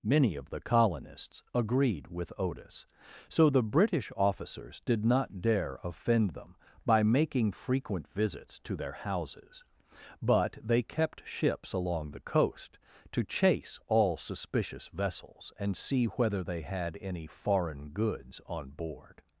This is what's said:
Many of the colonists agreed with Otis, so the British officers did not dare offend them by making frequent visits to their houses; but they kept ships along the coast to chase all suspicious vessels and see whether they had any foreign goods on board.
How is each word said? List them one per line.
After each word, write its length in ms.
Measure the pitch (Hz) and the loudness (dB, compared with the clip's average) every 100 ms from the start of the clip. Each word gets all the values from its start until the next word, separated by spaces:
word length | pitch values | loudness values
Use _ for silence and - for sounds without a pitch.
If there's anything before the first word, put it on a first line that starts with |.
Many 320 | 104 151 123 | 4 4 4
of 140 | 71 67 | 2 -6
the 120 | 76 | -8
colonists 800 | - 120 110 82 80 - - - _ | 2 4 4 2 -8 -14 -16 -18 _
agreed 540 | 123 110 127 139 82 - | -2 0 2 2 0 -6
with 260 | 87 87 | -6 -6
Otis, 520 | - 92 85 - - - _ - - - | -2 -4 -4 -12 -18 -18 _ -20 -20 -4
so 220 | - 156 | 4 6
the 100 | 131 | 6
British 500 | 113 135 214 151 - - | 4 4 4 2 -4 2
officers 640 | 98 - 90 - - - | 2 2 -8 -10 -12 -8
did 220 | - 113 | 0 2
not 360 | 110 127 123 95 | 4 2 0 -2
dare 380 | 110 107 76 65 | 0 2 0 -4
offend 480 | 90 - - 117 104 | -8 -4 2 4 2
them 240 | - - - _ - - | -2 -14 -20 _ -8 2
by 160 | 110 | 4
making 480 | 107 127 156 131 110 | 6 4 2 2 0
frequent 560 | - - 135 - 92 - | -2 -2 -2 0 -6 -4
visits 500 | - 107 - - - | -2 -2 -2 -14 -16
to 160 | - | -6
their 180 | 87 71 | -4 -4
houses; 720 | - 101 92 76 - - - _ _ _ - - - | -6 -4 -2 -4 -10 -18 -20 _ _ _ -20 -20 -6
but 380 | 113 107 110 - | 2 4 2 -2
they 220 | 113 120 | 0 0
kept 400 | - - 160 - - | 0 -2 -2 -4 -14
ships 440 | - 143 - - | -2 0 0 -4
along 420 | 95 90 85 76 | -2 0 -2 -4
the 60 | 76 | -10
coast 600 | - 156 131 - - - _ - - | -2 0 0 -2 -20 -20 _ -20 -6
to 120 | - | -4
chase 560 | 110 - 190 110 - - | -4 2 2 2 -4 -18
all 320 | - 113 101 80 | 0 2 2 0
suspicious 680 | - - - 123 - 67 - | -6 -8 -2 -2 -2 -8 -10
vessels 680 | 82 98 - - - - - | -4 -2 -4 -14 -18 -20 -4
and 180 | 104 95 | -4 -2
see 280 | - 135 | -2 0
whether 380 | 117 - 113 98 | 0 2 0 0
they 180 | 90 87 | -2 -4
had 340 | 76 95 85 82 | -4 -4 -4 -6
any 280 | 95 87 80 | -6 -6 -8
foreign 640 | - - 98 85 71 73 | -8 0 0 0 -6 -8
goods 520 | 87 110 82 64 - - | -2 -2 -2 -10 -18 -8
on 240 | 85 69 | -8 -8
board. 500 | 71 82 71 - - _ _ | -8 -8 -8 -16 -20 _ _